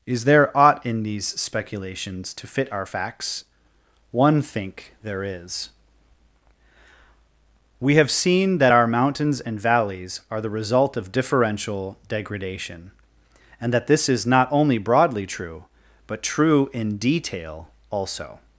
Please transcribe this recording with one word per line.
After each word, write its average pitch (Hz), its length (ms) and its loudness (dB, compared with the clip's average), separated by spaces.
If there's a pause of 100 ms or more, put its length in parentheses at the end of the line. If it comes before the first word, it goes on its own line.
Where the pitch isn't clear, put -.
Is 120 200 -4
there 143 320 6
aught 143 260 6
in 113 200 -2
these 104 240 -6 (120)
speculations 95 960 -8
to - 120 -14
fit 135 240 -2
our 98 140 -4
facts? - 600 -8 (680)
One 143 300 4
think - 640 -10
there 98 200 -6
is. 92 460 -10 (2000)
We 139 140 2
have 151 160 6
seen 185 460 2
that 131 160 6
our 120 160 6
mountains 135 540 0
and 110 200 -8
valleys 101 600 0 (100)
are 110 100 -4
the 110 100 -6
result 110 460 0
of 95 160 -8
differential 107 880 -2 (100)
degradation, 95 840 -8 (680)
and 120 120 -2
that 120 140 0
this 151 220 4
is 117 180 0
not 127 240 4
only 143 260 2
broadly 113 500 0
true 87 380 -12 (420)
but - 140 -8
true 147 520 2
in 107 240 -4
detail 90 720 -4 (200)
also. 95 520 -8 (180)